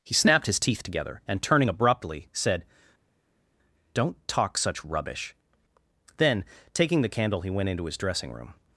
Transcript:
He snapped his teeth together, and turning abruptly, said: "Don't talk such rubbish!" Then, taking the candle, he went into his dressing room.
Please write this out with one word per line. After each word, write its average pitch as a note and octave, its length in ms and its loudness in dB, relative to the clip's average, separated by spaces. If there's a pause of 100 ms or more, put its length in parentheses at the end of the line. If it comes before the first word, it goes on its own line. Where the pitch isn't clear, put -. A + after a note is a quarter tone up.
He - 100 -6
snapped D#3 340 4
his G#2 120 0
teeth - 240 0
together, E2 440 -6
and G2 160 -2
turning C#3 260 4
abruptly, F#2+ 640 0
said: F2+ 320 -2 (1300)
"Don't B2 360 -2
talk - 280 -2
such - 280 -4
rubbish!" D2+ 500 -6 (840)
Then, B2 260 2 (280)
taking E3 280 4
the A2+ 80 2
candle, G#2 320 0
he F#2+ 100 -4
went G2 160 0
into F2+ 180 -2
his D#2 120 -8
dressing F2+ 340 -4
room. A#1+ 240 -14 (220)